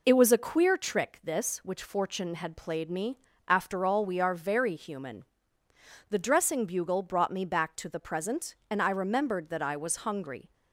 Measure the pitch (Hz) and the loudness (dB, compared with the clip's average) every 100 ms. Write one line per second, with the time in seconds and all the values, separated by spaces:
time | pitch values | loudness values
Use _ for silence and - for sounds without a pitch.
0 | - 254 240 240 - 320 359 381 - 196 | 6 8 8 6 4 4 4 4 0 -2
1 | 139 - 160 160 247 - 185 185 - 202 | -2 -8 -4 -2 -4 -8 -8 -8 -6 -4
2 | 196 - 175 170 170 165 - 160 160 180 | -4 -4 -6 -6 -8 -8 -6 -4 -2 -4
3 | 214 269 _ _ - 185 - 185 185 202 | -4 -8 _ _ 2 2 2 -2 0 2
4 | 202 180 185 180 165 226 247 156 - 139 | 0 0 0 0 -2 0 0 -4 -10 -12
5 | 135 104 - _ _ _ _ _ - - | -10 -14 -18 _ _ _ _ _ -20 -20
6 | _ 202 208 311 - 285 196 180 170 180 | _ -4 2 2 2 -2 -2 -2 0 -2
7 | 180 180 175 185 185 175 160 - 170 160 | 0 0 0 0 -2 0 -2 -6 -10 -10
8 | - 160 175 294 - - _ 208 185 190 | -6 -4 -2 -6 -6 -16 _ 0 0 0
9 | 190 240 285 190 156 160 147 147 160 - | 0 0 0 -4 -4 -4 -4 -4 -4 -4
10 | 220 202 156 123 - _ _ | -4 -6 -6 -12 -14 _ _